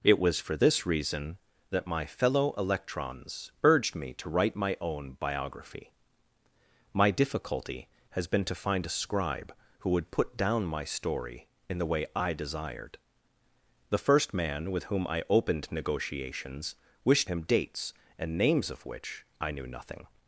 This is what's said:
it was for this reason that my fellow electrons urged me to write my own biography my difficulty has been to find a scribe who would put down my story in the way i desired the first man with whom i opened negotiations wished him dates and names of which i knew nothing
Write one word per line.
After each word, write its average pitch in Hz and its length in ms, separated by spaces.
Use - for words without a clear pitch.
it 104 160
was 87 200
for - 180
this - 280
reason 78 520
that 92 180
my 82 180
fellow 139 520
electrons 76 920
urged 151 320
me 69 180
to - 160
write 104 260
my 98 260
own 73 380
biography - 720
my 101 200
difficulty - 760
has 90 160
been 101 180
to 92 100
find 95 300
a 82 100
scribe 87 580
who 92 120
would 87 200
put - 240
down 104 300
my 78 200
story 62 640
in 87 80
the 87 80
way 78 300
i 87 180
desired 73 640
the 104 100
first - 340
man 82 380
with 90 140
whom 95 220
i 82 220
opened 92 400
negotiations 69 1040
wished 139 240
him 87 140
dates - 520
and 82 180
names 123 320
of - 160
which - 400
i 76 100
knew 67 160
nothing 60 420